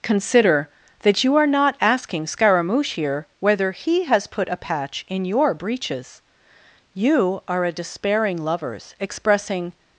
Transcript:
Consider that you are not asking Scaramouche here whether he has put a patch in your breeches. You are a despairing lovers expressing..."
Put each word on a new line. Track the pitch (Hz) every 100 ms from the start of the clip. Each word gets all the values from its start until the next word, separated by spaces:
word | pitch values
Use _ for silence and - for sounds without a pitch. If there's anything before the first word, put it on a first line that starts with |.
Consider | - 208 - 240 214 147 151 _ _ _
that | 214 202
you | 262 294
are | 302
not | 277 285 277
asking | 208 247 - 165 160
Scaramouche | - 220 180 170 247 285
here | - 147 143 160 _
whether | 196 202 190
he | 185 - 349
has | 330 220 -
put | - 190
a | 180
patch | - 156 139 - -
in | 190
your | 185 214 294
breeches. | 160 185 247 - 131 131 - _ _ _ _ _ _ _
You | 185 240 311 185 190 -
are | 180
a | 175
despairing | 165 170 - 196 208 214 175
lovers | 156 175 139 101 - -
expressing..." | 196 - 214 202 - 185 175 - _